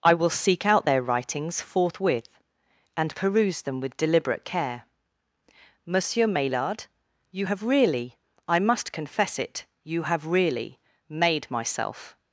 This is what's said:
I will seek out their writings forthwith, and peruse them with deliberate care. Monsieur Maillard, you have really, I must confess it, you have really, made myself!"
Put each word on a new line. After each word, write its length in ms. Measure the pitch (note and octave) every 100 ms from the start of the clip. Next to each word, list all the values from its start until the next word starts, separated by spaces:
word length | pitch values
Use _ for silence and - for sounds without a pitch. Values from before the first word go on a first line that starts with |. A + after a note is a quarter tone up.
I 120 | E3
will 160 | E3+ E3+
seek 340 | - - F3+
out 220 | G3+ G#3+
their 180 | D3 C3+
writings 580 | B2+ B2 B2 D3 D#3 -
forthwith, 800 | - F#3 F3+ - F#3+ A#2+ - _ _ _ _ _ _
and 200 | - D#3+ -
peruse 460 | G3 G#3 G3+ E3+
them 180 | - C3
with 160 | C3 -
deliberate 480 | D#3 E3 D3 -
care. 400 | - F#3 C3+ A#2+ _ _ _ _ _ _ _ _ - _
Monsieur 400 | - F#3 - A#3
Maillard, 600 | A3+ E3 C3+ B2+ C#3+ A3 - _ _ _ _
you 160 | F#3
have 180 | F#3+ G3
really, 540 | G#3+ C#4 A3+ C3 B2 _ _ _ -
I 100 | E3+
must 340 | G#3 A#3+ -
confess 460 | - F#3 - G3 -
it, 280 | - - - _
you 200 | D#3 E3+
have 220 | D3 E3+ D#3
really, 540 | F3+ F3 A#2+ A2 - _ _ _
made 400 | D#3 E3+ D#3 -
myself!" 680 | A#2+ A2+ - G#2 - - _ _